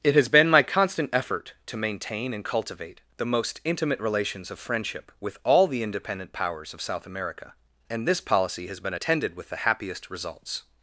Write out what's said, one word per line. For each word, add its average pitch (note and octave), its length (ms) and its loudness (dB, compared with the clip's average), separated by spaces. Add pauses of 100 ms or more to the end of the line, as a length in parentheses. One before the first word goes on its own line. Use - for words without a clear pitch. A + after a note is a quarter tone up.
It C#3+ 120 4
has C3 140 6
been D3+ 200 8
my D#3 140 10
constant F3+ 500 0
effort B2 400 -2 (140)
to A#2 100 -8
maintain A2 560 -6
and G#2 100 -8
cultivate F2+ 580 -6 (160)
the A#2+ 80 -2
most A#2+ 380 0
intimate D#3 360 0
relations G#2 500 -2
of F#2 80 -10
friendship - 640 -6
with G2+ 240 -6
all E3 240 6
the B2+ 160 -4
independent G2 500 -6
powers E2+ 400 -6
of - 80 -14
South F2+ 240 -6
America, F#2+ 480 -10 (340)
and A#2 200 -4
this F3 120 0
policy F#2 460 0
has F#2 140 -10
been F#2 160 -6
attended G#2+ 420 -2
with F2 140 -12
the - 80 -6
happiest G#2+ 520 -2
results. F2 540 -10 (200)